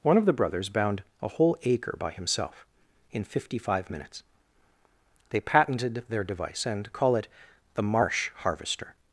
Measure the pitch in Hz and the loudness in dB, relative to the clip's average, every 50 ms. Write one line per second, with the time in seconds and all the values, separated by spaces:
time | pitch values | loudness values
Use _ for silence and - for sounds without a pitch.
0 | - 143 175 226 214 196 147 120 104 80 82 90 98 - - 110 104 104 101 95 | 4 6 4 6 6 4 2 2 0 0 0 -4 -4 -2 -2 0 0 0 -2 -4
1 | - _ _ _ - 113 - - 160 170 165 - - 123 123 117 - - - - | -8 _ _ _ -8 -8 2 4 4 4 4 0 0 0 0 0 0 -8 -8 -6
2 | - 82 - - 90 - - - - - - - - _ _ _ _ _ _ _ | -6 -8 -6 -6 -6 -4 -2 -4 -4 -6 -8 -18 -20 _ _ _ _ _ _ _
3 | _ _ - 120 98 - - 139 - - - 113 - - 98 95 92 - 87 73 | _ _ -8 -8 -8 -4 -4 -6 -4 -4 -8 -6 -2 0 -2 -2 -2 -6 -10 -12
4 | 71 - - - _ _ _ _ _ _ _ _ _ _ _ _ _ _ _ _ | -12 -14 -18 -20 _ _ _ _ _ _ _ _ _ _ _ _ _ _ _ _
5 | _ _ _ _ _ _ - 107 - - - 151 151 - 131 117 123 123 113 120 | _ _ _ _ _ _ -4 -4 -2 4 4 4 6 4 0 -2 -2 -4 -4 -6
6 | - - 113 110 98 90 98 87 85 - - - - 123 107 101 101 - - - | -6 -4 -4 -4 -2 -4 -4 -6 -6 -8 -6 -6 -4 -4 -4 -4 -6 -8 -2 2
7 | 139 127 123 110 - - _ - - - _ _ _ _ _ - 104 104 107 113 | 2 4 4 2 0 -4 _ -20 -20 -20 _ _ _ _ _ -2 0 2 4 4
8 | 110 - - - - - - - - 92 80 - - - - - - - - _ | 2 2 0 -4 -4 -6 -8 -4 -2 -2 -2 -2 -6 -8 -8 -8 -8 -18 -18 _
9 | _ _ | _ _